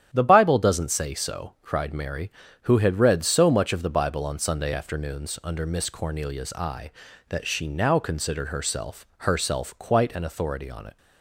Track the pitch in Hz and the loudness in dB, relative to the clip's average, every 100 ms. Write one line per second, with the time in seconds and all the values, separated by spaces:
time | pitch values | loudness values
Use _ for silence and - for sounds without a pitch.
0 | _ 123 123 202 196 127 101 82 78 - | _ 0 8 8 8 4 4 2 -2 -2
1 | 76 - - 50 - _ - 76 73 73 | -4 -6 -8 -8 -12 _ -6 -4 -4 -6
2 | 69 69 95 - - _ - 120 101 92 | -6 -6 -8 -12 -20 _ 2 4 4 4
3 | 120 90 - - 170 113 92 90 85 78 | 4 4 2 4 6 4 2 -2 0 0
4 | 73 73 73 76 - 78 71 69 - 78 | 0 -2 -6 -4 -2 -2 -2 -4 -6 -6
5 | 73 71 73 - 87 82 80 87 - - | -6 -6 -8 -8 -6 -4 -4 -4 -4 -6
6 | 82 76 73 67 65 - 85 64 76 - | -6 -4 -6 -6 -8 -6 -6 -6 -12 -18
7 | - - _ 87 - - 80 76 120 165 | -20 -20 _ -6 -4 -4 -4 0 2 2
8 | - 80 - 73 69 71 - 69 53 - | 0 -4 -4 -4 -4 -4 -4 -6 -8 -12
9 | _ _ - 85 - 67 - - - 117 | _ _ 0 0 0 -4 -6 -14 2 2
10 | 117 90 82 - 80 71 67 55 50 _ | 2 -4 -8 -4 -4 -4 -8 -12 -16 _
11 | _ _ | _ _